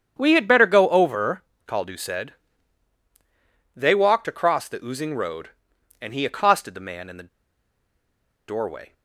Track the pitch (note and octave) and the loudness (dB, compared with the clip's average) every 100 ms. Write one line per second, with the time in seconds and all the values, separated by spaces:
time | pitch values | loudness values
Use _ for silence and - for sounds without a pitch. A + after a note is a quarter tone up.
0 | _ - C#4+ D#4+ G3 B3 G#3 G3+ F#3+ F3+ | _ -2 2 2 4 4 6 6 6 4
1 | E3+ G#2+ G#2+ F#3 _ _ - G#2+ F#2 F2+ | 2 0 -4 -4 _ _ -6 -6 -6 -10
2 | - F2+ B2 _ _ _ _ _ _ _ | -8 -8 -8 _ _ _ _ _ _ _
3 | _ _ _ _ _ _ _ - C#3 G3 | _ _ _ _ _ _ _ -2 0 4
4 | G3+ A3+ - - E3+ D3+ - G#2+ A#2+ C3 | 4 2 -2 -2 0 0 -6 -12 -10 -8
5 | D#3 C3+ F2+ D#2+ D#2 _ _ _ _ _ | -6 -4 -6 -8 -14 _ _ _ _ _
6 | A2+ B2+ C#3 - G3+ G3 - F#2+ F#2+ F2 | -10 -6 -6 0 2 2 0 -14 -14 -14
7 | F#2 F2+ F2 _ _ _ _ _ _ _ | -16 -18 -20 _ _ _ _ _ _ _
8 | _ _ _ _ - G#2+ G#2 C2+ - _ | _ _ _ _ -10 -6 -6 -8 -18 _